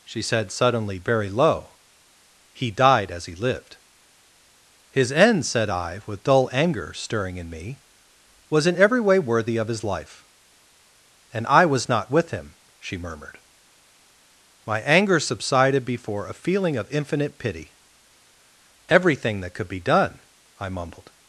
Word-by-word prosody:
She 115 - -9
said 110 -2 -2
suddenly 115 -6 0
very 105 +3 -2
low, 100 - +1 0.8
'He 125 -3 -5
died 130 -8 +4
as 85 0 -10
he 90 - -14
lived.' 125 +7 -5 1.1
"'His 135 -1 +1
end,' 190 - +5
said 110 -3 -1
I, 90 +1 -6
with 100 -2 -12
dull 135 -2 +4
anger 155 +5 -1
stirring 95 -5 -6
in 85 -2 -12
me, 90 - -13 0.7
'was 155 +2 +2
in 180 - +3
every 205 +8 +5
way 195 -4 +4
worthy 115 - -1
of 110 0 -3
his 115 -1 -5
life.' 95 -9 -8 1.1
"'And 110 +1 -6
I 160 +6 +8
was 135 -8 0
not 120 -2 -1
with 165 +2 +1
him,' 75 - -11 0.2
she - - -9
murmured. 85 -3 -14 1.3
My 110 0 -3
anger 175 - +5
subsided 135 -2 +1
before 110 -5 -7
a - - -11
feeling 175 -3 -2
of 130 - -7
infinite 145 0 -3
pity. 95 - -9 1.1
"'Everything 155 - +3
that 90 - -11
could - - -8
be 95 -1 -9
done' - - +1 0.4
I 100 -1 -8
mumbled. 85 -3 -12
120 Hz, 145 wpm, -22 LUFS, 100-145 Hz, 1.3 s, I